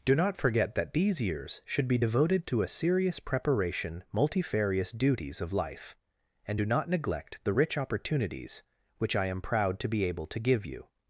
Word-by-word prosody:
Do 135 +1 +5
not 185 +4 +2
forget 115 -4 +2
that - - -2
these 185 0 +2
years 95 -7 -4
should 140 -3 -1
be 125 -1 +3
devoted 145 +10 +3
to 120 -5 +1
a - - -2
serious 185 +1 +2
preparation 95 - -1
multifarious 105 - +1
duties 115 - 0
of - - -4
life, - - -4 0.5
and 105 +1 -2
do 105 0 0
not 120 +9 +1
neglect 175 -4 -3
the 100 - +2
rich 150 +8 +3
opportunities 110 - -3 0.4
which 110 0 0
I 95 -1 +2
am 95 0 -3
proud 100 -2 0
to 125 - -1
be 110 -3 0
able 90 -3 -3
to 115 - -5
give 120 -2 +2
you. - - -11
115 Hz, 185 wpm, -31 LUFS, 100-145 Hz, 0.5 s, Do